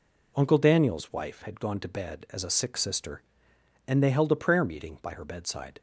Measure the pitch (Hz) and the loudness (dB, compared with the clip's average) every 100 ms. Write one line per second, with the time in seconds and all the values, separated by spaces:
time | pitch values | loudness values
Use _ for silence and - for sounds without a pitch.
0 | _ _ _ - 139 151 160 165 139 80 | _ _ _ 0 4 6 6 6 4 0
1 | - - 76 - - 95 107 101 90 101 | -8 -8 -8 -10 -16 -8 -6 -4 -6 -8
2 | 87 78 - - 90 - 127 - 98 - | -8 -10 -12 -10 -4 -4 -4 -4 -4 -6
3 | - 71 _ _ _ _ _ _ - 135 | -8 -14 _ _ _ _ _ _ 0 2
4 | 139 135 156 151 - 175 117 78 - - | 4 2 2 2 4 2 2 -4 -12 -10
5 | 85 - 78 87 82 71 65 - | -12 -10 -10 -10 -10 -10 -12 -16